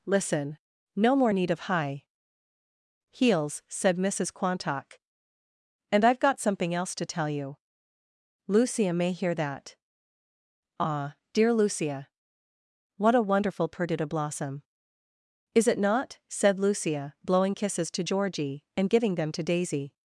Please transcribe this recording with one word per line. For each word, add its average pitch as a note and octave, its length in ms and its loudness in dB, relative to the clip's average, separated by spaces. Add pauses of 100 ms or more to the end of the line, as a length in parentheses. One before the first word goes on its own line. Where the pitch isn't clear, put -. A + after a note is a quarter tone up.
"Listen! D#3+ 520 -2 (380)
No A#3 200 4
more B3+ 160 4
need F#3 200 0
of - 180 -4
high C#3+ 380 -4 (1040)
heels!" E3+ 580 2
said F3+ 300 0
Missus F#3+ 340 -2
Quantock. F3 680 -6 (960)
"And G#3 140 4
I've B3+ 140 4
got C#4 200 2
something F#3 340 -2
else F3+ 220 -4
to E3+ 100 -6
tell D#3 220 -4
you. C#3+ 300 -6 (920)
Lucia G#3 460 2
may F3 180 0
hear F3 220 -2
that. D3 420 -6 (1040)
Ah, D3 380 -4 (160)
dear A3+ 180 4
Lucia, E3 560 0 (880)
what A3 180 4
a B3 80 4
wonderful G3 460 0
Perdita E3 380 -2
blossom!" D3 580 -6 (920)
"Is A3+ 140 6
it G#3+ 100 2
not?" G3+ 420 0 (100)
said G3 300 2
Lucia, D#3 640 -2
blowing F#3+ 320 2
kisses F#3+ 380 -4
to F3+ 120 -4
Georgie, E3+ 640 -4 (120)
and F#3+ 140 0
giving A3+ 240 2
them D#3+ 160 -2
to F3 100 -6
Daisy. E3 540 -2 (160)